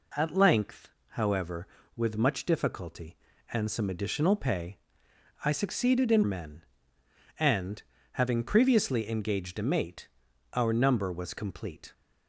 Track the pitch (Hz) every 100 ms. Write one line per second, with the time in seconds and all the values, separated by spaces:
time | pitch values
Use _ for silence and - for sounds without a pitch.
0 | _ - 160 175 196 113 104 - - _
1 | _ - 104 98 85 85 - - _ -
2 | 117 107 123 - - 165 139 - 87 -
3 | 82 - _ _ _ 117 107 - 101 90
4 | 101 - 160 214 135 92 85 - _ _
5 | _ _ _ _ 151 151 - - 247 254
6 | 247 220 208 190 78 73 _ _ _ _
7 | _ _ _ - 151 104 92 107 - _
8 | _ - 123 117 117 214 262 233 - 123
9 | 107 110 107 101 92 98 110 170 87 -
10 | - _ _ _ _ 127 117 113 135 120
11 | 95 87 87 - 101 - 101 78 - _
12 | _ _